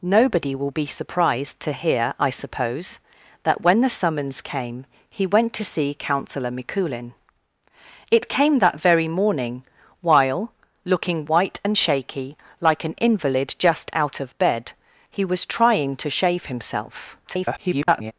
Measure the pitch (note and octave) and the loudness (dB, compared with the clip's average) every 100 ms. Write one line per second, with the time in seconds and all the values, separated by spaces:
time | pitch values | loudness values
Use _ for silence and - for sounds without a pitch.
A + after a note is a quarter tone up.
0 | F3+ G3+ B3+ F3+ C#3+ C3+ C#3 D#3 D3 - | 4 4 4 2 -2 -4 -4 -4 -6 -6
1 | - - E3 A#2+ C#3+ - - C3+ E3+ B2+ | -6 0 0 0 -4 -4 -6 -2 0 0
2 | A#2+ - C#3 - C3 - A#2+ C3 F#3 - | 0 0 -2 -2 -8 -4 -4 -2 -6 -8
3 | _ _ - _ E3 - F3 G#3+ B3+ - | _ _ -20 _ -2 2 4 4 2 0
4 | E3+ D3+ C#3 C3+ - C#3 A#2+ A#2+ C3+ _ | 0 -2 -4 -6 -6 -8 -8 -10 -16 _
5 | _ - F#3+ G#3 A#3 - G#3 - C#3+ D3 | _ -4 2 2 2 -2 -2 0 -2 -4
6 | - C#3 - C#3+ B2 B2 B2 G3 F3 A#2+ | -4 -4 -2 -6 -4 -6 -6 -4 -4 -4
7 | A#2+ - _ _ _ _ _ _ - - | -10 -18 _ _ _ _ _ _ -20 -20
8 | _ A#3 - - D4 C#4 F#3 D#3 F3+ E3+ | _ 2 2 2 4 6 4 4 4 4
9 | D#3+ E3+ G#3 D#3 A#2+ B2 _ _ _ _ | 2 0 0 0 -4 -8 _ _ _ _
10 | E3+ D3+ C3+ C#3+ A3+ _ _ _ - F#3 | 4 4 4 -2 -6 _ _ _ -2 0
11 | - E3 D3+ D#3+ G3 - G3+ G#3+ - C#3 | 0 -4 2 2 2 -2 -2 0 2 0
12 | C3 C#3 C3 D3 - _ E3 D#3 D#3 - | -2 -8 -10 -12 -20 _ 0 2 -4 0
13 | A#3+ G#3+ C#3 C3 C#3 - F3 D#3+ - E3 | 2 2 2 0 -2 2 2 2 -4 -2
14 | D3 - C3+ _ F3+ A#2 A#2 - _ _ | -2 -4 -10 _ 0 0 -6 -20 _ _
15 | _ - F#3+ F3+ - - A#3 G3+ C#3 C3+ | _ -6 -2 -2 -4 2 2 4 0 -4
16 | D3+ - F3+ F3 - B2 - A2 A2+ - | -4 0 0 0 -4 -6 -4 -4 -6 -14
17 | - - - F#3 F#3 - - C#3+ - - | -18 -20 -8 -6 -4 -4 -2 0 0 0
18 | G#2+ | -2